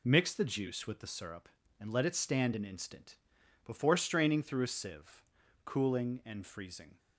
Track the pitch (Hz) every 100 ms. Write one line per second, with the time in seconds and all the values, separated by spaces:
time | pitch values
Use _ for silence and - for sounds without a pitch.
0 | 120 147 180 - 156 107 92 - - 104
1 | 101 - 90 85 - _ _ _ 104 117
2 | 135 - - 139 123 110 101 92 - -
3 | - - _ _ _ _ - 117 143 175
4 | - 170 151 151 147 131 123 - 101 76
5 | - - _ _ _ _ - 135 135 127
6 | 123 127 113 104 92 - 92 - 78 -
7 | _